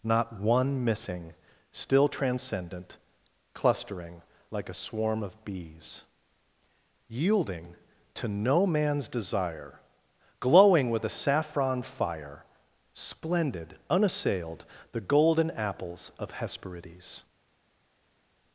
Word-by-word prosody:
Not 115 -1 +1
one 130 +5 +2
missing, 90 -7 -3 0.4
still 135 +2 +4
transcendent, 110 -11 -4 0.5
Clustering 85 -3 -1 0.3
like - - -5
a - - -8
swarm 110 0 -2
of 105 +2 -9
bees. 80 -5 -9 1.1
Yielding 115 - 0 0.4
to - - -4
no 125 - +3
man's 150 - +1
desire, 95 -8 -4 0.6
Glowing 170 -2 +8
with 115 -1 -1
a - - -1
saffron 140 -3 0
fire, 85 - -6 0.5
Splendid, 150 - -2
unassailed, 95 - +1 0.3
the 115 - -4
golden 160 - +4
Apples 95 -5 -6
of - - -7
Hesperides! 90 0 -8
115 Hz, 90 wpm, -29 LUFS, 90-140 Hz, 1.1 s, Glowing